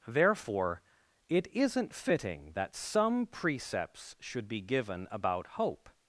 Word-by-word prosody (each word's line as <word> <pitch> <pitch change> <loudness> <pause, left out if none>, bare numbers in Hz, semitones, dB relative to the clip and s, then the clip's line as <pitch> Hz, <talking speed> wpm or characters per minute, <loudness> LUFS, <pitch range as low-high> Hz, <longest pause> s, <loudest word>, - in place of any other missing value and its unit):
Therefore 100 - +3 0.5
it 180 +3 +3
isn't 255 -1 +2
fitting 90 - -1
that 95 +1 -3
some 225 +3 +3
precepts 155 - -3
should 120 -4 -6
be 110 -1 -4
given 95 -4 -1
about 90 -4 -1
hope. - - -3
115 Hz, 120 wpm, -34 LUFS, -, 0.5 s, Therefore